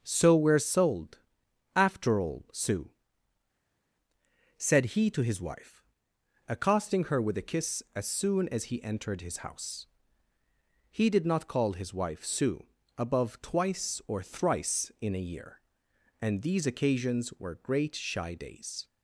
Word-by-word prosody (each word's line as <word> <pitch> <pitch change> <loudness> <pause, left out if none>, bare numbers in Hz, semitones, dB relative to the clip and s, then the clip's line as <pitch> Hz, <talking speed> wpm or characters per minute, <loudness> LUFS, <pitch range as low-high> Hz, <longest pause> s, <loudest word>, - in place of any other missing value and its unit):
'So 170 -1 +7
we're 155 -1 +6
sold 150 - +2 0.6
after 185 - +4
all, 80 -6 -5
Sue,' - - -2 1.7
said 140 -4 +5
he 215 - +2
to 160 -9 -1
his 115 -6 -1
wife, 85 -6 -11 0.6
accosting 200 -3 +2
her 135 -5 +1
with 105 -1 -1
a - - -2
kiss 165 -1 -2
as 100 0 -3
soon 195 - +1
as 115 -1 -3
he 120 -1 -6
entered 105 -3 -5
his 85 -1 -6
house. - - -8 1.0
He 225 +1 +3
did 200 -5 +3
not 160 -1 +1
call 115 -6 +1
his 95 0 -9
wife 90 -4 -5
Sue - - 0 0.3
above 120 0 0
twice 185 +2 -1
or 100 -3 -3
thrice 90 - 0
in 105 -3 -3
a - - -4
year, 85 -3 -10 0.6
and 105 -3 -1
these 180 -1 0
occasions 125 -2 0
were 90 -4 -8
great 145 - -1
shy 85 0 -4
days. 85 - -10
125 Hz, 140 wpm, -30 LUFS, 100-170 Hz, 1.7 s, So